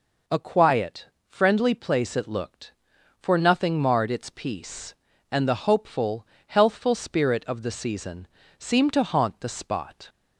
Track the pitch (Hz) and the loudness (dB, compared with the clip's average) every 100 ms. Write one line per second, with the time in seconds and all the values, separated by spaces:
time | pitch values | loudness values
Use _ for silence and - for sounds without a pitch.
0 | _ _ _ 160 - 180 165 127 87 - | _ _ _ -4 -2 4 4 4 -2 -10
1 | - _ _ - 190 208 247 240 - 135 | -20 _ _ 0 2 4 0 -2 -2 -2
2 | 117 127 107 104 85 _ - _ _ _ | 0 -4 -4 -6 -6 _ -20 _ _ _
3 | _ _ - 175 170 180 175 160 135 117 | _ _ 0 4 4 2 0 0 2 0
4 | 110 120 - - 143 95 - - - _ | 0 -6 -8 -10 -8 -8 -10 -14 -16 _
5 | _ _ _ 139 131 123 - 214 - - | _ _ _ -2 0 0 2 0 0 -4
6 | 110 113 _ _ _ 208 220 - 247 240 | -4 -4 _ _ _ 4 4 2 -4 -2
7 | - 170 143 117 - 120 117 - 120 101 | -2 0 0 0 -4 -6 -6 -6 -6 -6
8 | 92 87 92 _ _ _ - 247 285 285 | -8 -12 -16 _ _ _ -2 0 2 0
9 | 226 156 117 - 120 - - 95 73 _ | 0 0 0 -4 -10 -10 -6 -6 -6 _
10 | - _ _ | -20 _ _